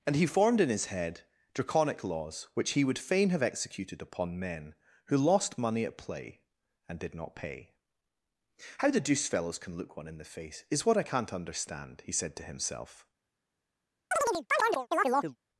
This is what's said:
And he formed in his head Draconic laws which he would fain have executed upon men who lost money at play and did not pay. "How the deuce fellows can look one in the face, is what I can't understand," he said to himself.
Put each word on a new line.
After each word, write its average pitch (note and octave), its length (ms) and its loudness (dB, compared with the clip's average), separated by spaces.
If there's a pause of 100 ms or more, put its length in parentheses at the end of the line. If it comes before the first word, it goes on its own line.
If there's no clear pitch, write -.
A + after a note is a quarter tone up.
And D3 100 2
he E3 100 6
formed G#3+ 360 6
in D#3 80 4
his G#2 160 0
head F2 360 -4 (320)
Draconic D3 500 2
laws D#2+ 500 -6
which - 180 0
he C#3+ 140 4
would C3 120 0
fain F#3+ 320 2
have F3 140 2
executed - 580 -4
upon F2 380 -4
men D#2 340 -6 (320)
who C#3+ 120 2
lost E3 400 4
money A2+ 260 0
at D#2+ 140 -6
play - 460 -10 (440)
and E2+ 100 -8
did E2+ 160 -6
not E2 220 -10
pay. - 380 -10 (1040)
"How C#4 120 4
the C4+ 120 4
deuce C#3 260 2
fellows E2+ 320 0
can E2+ 180 -8
look - 180 -8
one D#2 120 -10
in D#2+ 100 -12
the D#2 80 -12
face, - 460 -12
is D3 140 0
what A3+ 120 6
I F#3 60 2
can't B2 320 -2
understand," D#2 720 -8
he F2 80 -4
said E2 240 -2
to E2 80 -10
himself. - 600 -8 (2500)